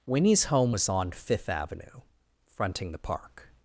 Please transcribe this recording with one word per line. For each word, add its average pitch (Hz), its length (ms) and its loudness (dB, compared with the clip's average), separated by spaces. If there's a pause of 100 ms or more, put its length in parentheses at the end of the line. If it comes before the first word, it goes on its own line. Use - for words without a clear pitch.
Winnie's 175 380 4
home 127 280 4
was 107 220 0
on 92 200 0
Fifth - 380 -4
Avenue, 80 540 -8 (440)
fronting 92 460 -4
the 78 60 -10
park. - 560 -10 (100)